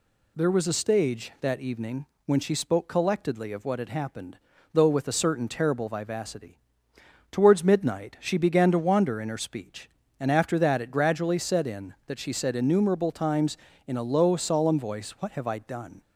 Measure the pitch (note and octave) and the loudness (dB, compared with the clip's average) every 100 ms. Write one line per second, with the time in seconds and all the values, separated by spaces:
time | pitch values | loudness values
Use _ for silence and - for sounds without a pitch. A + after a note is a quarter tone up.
0 | _ _ _ D#3 F3 F#3+ E3+ D#3 - G#3+ | _ _ _ -2 2 2 0 -2 2 2
1 | C#3+ A#2 - - C3+ B2+ C3 A#2 A2+ C3 | 2 -2 -10 -8 -6 -4 -6 -6 -6 -8
2 | D3 _ - C#3 - D#3 - E3 - F3 | -12 _ -2 -2 0 -6 0 0 0 -2
3 | F3 G#3 - A2+ A2 G#2 C#3 B2 A2 D3 | 0 -2 -6 -8 -8 -8 -6 -6 -6 -6
4 | C#3 A2+ F2+ - _ _ _ D#3+ D#3 D3 | -8 -10 -16 -18 _ _ _ 4 4 4
5 | - - E3 C3+ A#2 - D#3+ B2 A2 G#2+ | -2 -2 0 0 -6 -2 -2 0 -6 -8
6 | G#2+ A2+ G#2+ - F2 _ _ _ _ _ | -8 -10 -10 -14 -18 _ _ _ _ _
7 | - _ _ - G3+ G3 F3 G3+ D#3 G2 | -20 _ _ 6 8 8 6 4 2 -4
8 | G#2 - - F3+ F3 F3 F3+ F3 E3 G3+ | -12 -14 -4 0 2 6 4 4 2 2
9 | F3 G#2+ A2 A2 - A2 - - - _ | 2 -2 -6 -8 -10 -12 -14 -20 -20 _
10 | _ _ C3+ D3+ E3 E3 D#3+ C3 A#2+ C#3 | _ _ 2 2 2 2 2 0 -2 0
11 | D3+ D#3+ E3+ F3 - F3+ C#3 G2+ F#2+ - | 0 0 -2 -2 0 -2 -2 -8 -12 -16
12 | - C3+ - B2 C3+ A#2+ B2+ F3+ G#3 F3 | -14 -10 -8 -4 -4 0 2 2 2 0
13 | E3 - D#3+ D3+ D3+ - - _ - B2 | -4 -2 -2 0 0 -2 -20 _ -8 -6
14 | A#2+ C#3+ F3 F3+ - D#3 D#3+ D#3 A#2 G#2 | -2 2 2 2 0 0 2 0 -2 -8
15 | G#2 - G3+ - A#2+ A2 - A#2+ A#2 - | -12 -12 -10 -6 -6 -8 -10 -14 -14 -20
16 | _ | _